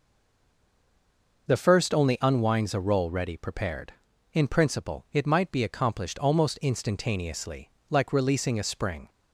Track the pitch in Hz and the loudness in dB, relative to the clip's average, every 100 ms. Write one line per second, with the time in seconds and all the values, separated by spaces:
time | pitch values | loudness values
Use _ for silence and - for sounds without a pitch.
0 | _ _ _ _ _ _ _ _ _ _ | _ _ _ _ _ _ _ _ _ _
1 | _ _ _ _ - 135 - 180 - 156 | _ _ _ _ 0 2 6 4 4 2
2 | 139 123 135 131 110 110 107 104 92 101 | 2 2 2 2 2 2 0 -2 2 2
3 | 85 90 87 82 - - 95 71 - - | 2 -2 -4 -6 -10 -6 -6 -6 -12 -20
4 | _ _ _ 165 143 - 156 - - 69 | _ _ _ -2 0 2 2 0 -8 -10
5 | _ 147 143 160 190 135 107 - 127 - | _ -4 0 0 0 -2 -2 -2 -2 -2
6 | 87 - 139 160 156 - 143 117 - 101 | -8 -2 0 2 0 -2 -4 -2 -4 -4
7 | - 98 85 82 - 71 - _ _ 147 | -4 -4 -4 -8 -10 -12 -16 _ _ 0
8 | 127 139 131 139 - 113 98 - 101 76 | 2 0 2 0 0 -2 -4 -4 -6 -6
9 | 67 _ _ | -14 _ _